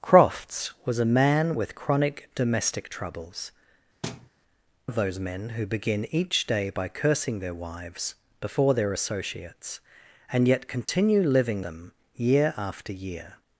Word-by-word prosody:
Crofts - - +6
was 125 -2 -1
a 120 0 +3
man 145 +5 +5
with - - -3
chronic 145 0 0
domestic 115 -5 0
troubles, 85 0 -8 1.3
of - - -8
those 95 -4 -1
men 95 +4 -6
who 115 -2 -4
begin 110 +1 -2
each 180 +3 +1
day 105 -4 0
by 95 -1 -4
cursing 145 - 0
their 90 -2 -6
wives 85 0 -7 0.2
before 140 -1 +3
their 105 -5 0
associates 95 - -5 0.5
and 125 0 +4
yet 130 0 +3
continue 195 - +3
living 125 - +2
them 85 -1 -11 0.2
year 140 +5 +3
after 100 +1 -7
year. 95 -4 -10
115 Hz, 130 wpm, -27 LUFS, 95-140 Hz, 1.3 s, Crofts